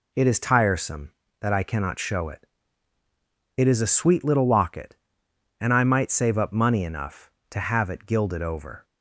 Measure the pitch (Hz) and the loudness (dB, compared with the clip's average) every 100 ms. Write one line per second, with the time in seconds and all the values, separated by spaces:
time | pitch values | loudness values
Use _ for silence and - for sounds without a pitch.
0 | _ - 131 113 - 123 107 90 - 78 | _ 0 2 0 2 4 4 0 -4 -10
1 | 73 _ _ _ 107 98 92 113 95 - | -14 _ _ _ -2 -2 0 -2 -2 -4
2 | - 95 80 73 _ _ _ _ _ _ | -6 -4 -6 -10 _ _ _ _ _ _
3 | _ _ _ _ _ - 131 117 113 - | _ _ _ _ _ 0 2 2 0 2
4 | 165 180 147 139 123 110 85 - - - | 2 2 2 0 4 2 0 -6 -16 -20
5 | _ _ _ _ _ _ 117 123 127 131 | _ _ _ _ _ _ 0 2 4 2
6 | 131 - 120 107 104 107 117 113 85 78 | 0 0 0 0 -2 0 2 2 -2 -8
7 | 73 - - _ _ 104 92 117 95 87 | -10 -14 -20 _ _ -8 -2 -2 -2 -6
8 | - 110 104 85 82 80 73 - _ _ | -2 -2 -2 -4 -6 -6 -10 -18 _ _